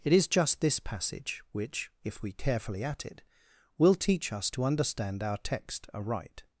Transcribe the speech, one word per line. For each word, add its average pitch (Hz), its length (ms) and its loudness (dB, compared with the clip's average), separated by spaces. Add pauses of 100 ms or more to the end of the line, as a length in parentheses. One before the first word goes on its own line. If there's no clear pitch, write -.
It 151 100 6
is 185 140 6
just - 340 2
this 151 180 2
passage - 720 -8
which, - 400 -6 (120)
if - 200 -8
we 101 80 -4
carefully 110 520 -2
at 139 220 -6
it, - 160 -14 (560)
will 180 180 8
teach 185 380 0
us 104 180 -4
to 123 120 -2
understand 120 580 0
our 104 160 -2
text - 560 -6
aright. 104 500 -6 (160)